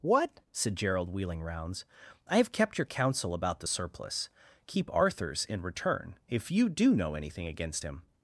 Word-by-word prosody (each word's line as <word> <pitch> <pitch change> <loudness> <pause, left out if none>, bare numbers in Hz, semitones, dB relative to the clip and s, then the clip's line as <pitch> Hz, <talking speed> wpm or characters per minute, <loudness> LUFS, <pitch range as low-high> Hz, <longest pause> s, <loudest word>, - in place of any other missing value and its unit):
"What?" - - +4
said 100 - 0
Gerald, 95 -2 0
wheeling 90 -3 -4
rounds. 85 +2 -7 0.4
"I 195 - +4
have 245 - +6
kept 220 -1 +2
your 165 - +2
counsel 130 -8 +1
about 85 -1 -1
the - - -6
surplice. - - -2 0.4
Keep - - -2
Arthur's - - +2
in 105 -3 -5
return, 90 -1 -2
if 120 +3 -3
you 230 +6 +5
do 230 +8 +6
know 75 - 0
anything 75 +4 -7
against 80 0 -4
him." 75 +4 -9
90 Hz, 175 wpm, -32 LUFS, 85-130 Hz, 0.4 s, have